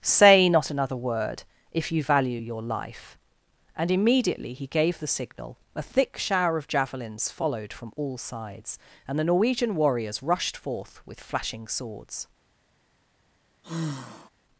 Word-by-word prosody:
Say 195 Hz, -3 st, +10 dB
not 160 Hz, -3 st, +3 dB
another 135 Hz, -2 st, -2 dB
word, 120 Hz, -3 st, -3 dB, 0.3 s
if 165 Hz, -1 st, -3 dB
you 160 Hz, -2 st, 0 dB
value 135 Hz, -4 st, +2 dB
your 115 Hz, -1 st, -7 dB
life." 115 Hz, -1 st, -8 dB, 0.6 s
And 165 Hz, +2 st, -1 dB
immediately 215 Hz, -, +2 dB
he 135 Hz, +1 st, -9 dB
gave 160 Hz, +4 st, +1 dB
the 155 Hz, -, -7 dB
signal, -, -, -4 dB, 0.2 s
a -, -, -5 dB
thick 270 Hz, -1 st, 0 dB
shower 180 Hz, -4 st, +2 dB
of 155 Hz, 0 st, -9 dB
javelins 130 Hz, -6 st, -2 dB
followed 110 Hz, -, -4 dB
from 115 Hz, +3 st, -12 dB
all 140 Hz, -4 st, -5 dB
sides, 110 Hz, -4 st, -8 dB, 0.3 s
and 135 Hz, +3 st, -3 dB
the 155 Hz, -, +1 dB
Norwegian 220 Hz, +5 st, +2 dB
warriors 120 Hz, -8 st, 0 dB
rushed 175 Hz, +5 st, 0 dB
forth -, -, -8 dB
with -, -, -15 dB
flashing 110 Hz, 0 st, -6 dB
swords. 110 Hz, -3 st, -6 dB
140 Hz, 135 wpm, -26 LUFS, 120-170 Hz, 0.6 s, Say